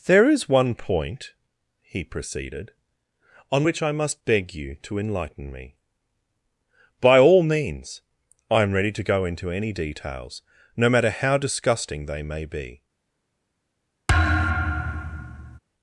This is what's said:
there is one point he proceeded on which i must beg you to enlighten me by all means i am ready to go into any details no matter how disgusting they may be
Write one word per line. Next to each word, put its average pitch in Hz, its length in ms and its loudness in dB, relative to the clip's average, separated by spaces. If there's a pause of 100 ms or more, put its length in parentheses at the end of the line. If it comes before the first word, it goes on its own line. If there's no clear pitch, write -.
there 202 240 8
is 302 200 2
one 131 240 4
point 90 640 -4 (480)
he 90 220 -8
proceeded 69 680 -10 (800)
on 143 140 2
which 165 180 0
i 156 80 -2
must 151 360 -4
beg 98 280 0
you 71 300 -10
to 101 160 -6
enlighten 85 520 -6
me 64 240 -16 (1200)
by 127 180 8
all 170 240 8
means 147 600 -4 (480)
i 113 120 4
am 98 120 2
ready 98 180 0
to 104 120 -8
go 95 220 0
into 87 240 -6
any 104 220 -4
details 73 720 -10 (320)
no 117 140 2
matter 117 220 4
how 135 260 -2
disgusting 117 680 -4
they 73 160 -6
may 78 220 -8
be 71 380 -12 (3000)